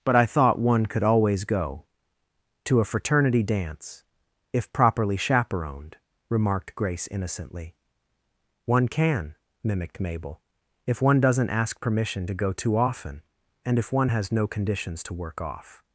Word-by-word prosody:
"But 130 -2 +3
I 120 0 +8
thought 125 +2 +4
one 115 -1 +3
could 110 +1 -2
always 105 -3 +4
go 85 -9 -3 0.8
to 125 - +4
a 110 - +3
fraternity 130 +1 +2
dance 95 -7 -5 0.5
if 125 -3 -2
properly 110 -5 +3
chaperoned," 85 - -1 0.3
remarked 105 -4 -1
Grace 95 -5 -4
innocently. 85 -3 -8 0.9
"One 125 +1 +3
can," 125 - 0 0.3
mimicked 95 -5 -4
Mabel, 85 -3 -7 0.5
"if 125 -1 -1
one 135 0 +5
doesn't 130 -3 +3
ask 115 +1 -2
permission 110 -5 -2
to 100 - -4
go 95 0 -2
too 110 +3 -1
often, 115 - -2 0.4
and 120 -1 +2
if 115 - -4
one 135 -1 +2
has 110 -4 -1
no 110 -2 +1
conditions 100 -5 -4
to - - -9
work 85 -2 -9
off. - - -10
110 Hz, 145 wpm, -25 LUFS, 95-120 Hz, 0.9 s, I